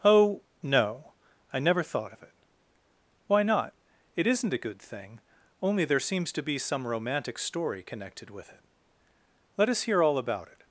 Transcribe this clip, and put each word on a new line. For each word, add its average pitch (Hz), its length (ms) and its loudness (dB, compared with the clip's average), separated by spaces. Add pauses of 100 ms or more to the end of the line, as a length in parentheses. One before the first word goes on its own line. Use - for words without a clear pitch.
"Oh, 208 400 6 (180)
no. 131 540 0 (380)
I 131 60 -2
never 170 240 2
thought 110 300 -6
of - 100 -20
it." - 100 -20 (920)
"Why 208 160 4
not? 196 320 0 (400)
It 165 120 0
isn't 233 260 0
a 123 40 -2
good 104 240 -8
thing, 104 400 -16 (400)
only 196 240 0
there 139 140 2
seems 180 340 -2
to 147 100 -4
be 143 140 -4
some 131 300 -4
romantic 117 500 -4
story 131 460 -6
connected - 460 -14
with 101 200 -16
it. - 140 -20 (920)
Let 214 120 4
us 247 140 0
hear 202 180 2
all 147 160 4
about 113 300 -4
it." - 100 -20 (120)